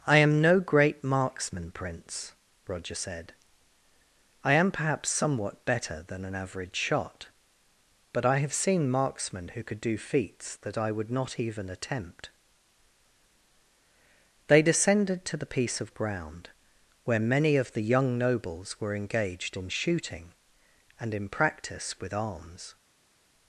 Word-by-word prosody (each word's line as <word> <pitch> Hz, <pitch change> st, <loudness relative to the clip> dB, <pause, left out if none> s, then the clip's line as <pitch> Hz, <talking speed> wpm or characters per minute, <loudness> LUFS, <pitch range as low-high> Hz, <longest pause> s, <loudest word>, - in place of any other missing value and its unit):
"I 150 Hz, -, +9 dB
am 150 Hz, 0 st, +8 dB
no 175 Hz, +4 st, +8 dB
great 150 Hz, -4 st, +4 dB
marksman, 130 Hz, -10 st, -1 dB
Prince," 90 Hz, -3 st, -9 dB, 0.3 s
Roger -, -, -7 dB
said. -, -, -7 dB, 1.1 s
"I 140 Hz, -, +5 dB
am 175 Hz, +6 st, +6 dB
perhaps 155 Hz, -4 st, -1 dB
somewhat 120 Hz, -10 st, 0 dB
better 115 Hz, -10 st, -2 dB
than 95 Hz, +2 st, -11 dB
an 95 Hz, -, -9 dB
average 95 Hz, 0 st, -8 dB
shot, -, -, -2 dB, 0.8 s
but 120 Hz, 0 st, -1 dB
I 135 Hz, +2 st, +5 dB
have 145 Hz, -1 st, -2 dB
seen 185 Hz, -8 st, +3 dB
marksmen 125 Hz, -8 st, -2 dB
who 115 Hz, -1 st, -10 dB
could 115 Hz, -1 st, -9 dB
do 110 Hz, -2 st, -2 dB
feats -, -, -3 dB
that -, -, -10 dB
I 110 Hz, -1 st, -1 dB
would 110 Hz, +1 st, -5 dB
not 130 Hz, 0 st, -3 dB
even 110 Hz, -5 st, -5 dB
attempt." 90 Hz, 0 st, -8 dB, 2.2 s
They 150 Hz, +1 st, +10 dB
descended 185 Hz, +3 st, +4 dB
to 165 Hz, -, -3 dB
the 145 Hz, -, -7 dB
piece 125 Hz, -5 st, -1 dB
of 115 Hz, -, -8 dB
ground, 85 Hz, -6 st, -7 dB, 0.5 s
where 115 Hz, -2 st, +2 dB
many 140 Hz, +7 st, +4 dB
of 130 Hz, -4 st, +1 dB
the 115 Hz, -, -2 dB
young 125 Hz, +2 st, +3 dB
nobles 115 Hz, -6 st, -2 dB
were 105 Hz, -2 st, -3 dB
engaged 100 Hz, -3 st, -3 dB
in 95 Hz, -1 st, -8 dB
shooting, 90 Hz, -, -2 dB, 0.7 s
and 115 Hz, -2 st, -5 dB
in 100 Hz, -1 st, -5 dB
practice 155 Hz, +8 st, -2 dB
with -, -, -9 dB
arms. 95 Hz, -4 st, -7 dB
115 Hz, 140 wpm, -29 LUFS, 95-145 Hz, 2.2 s, They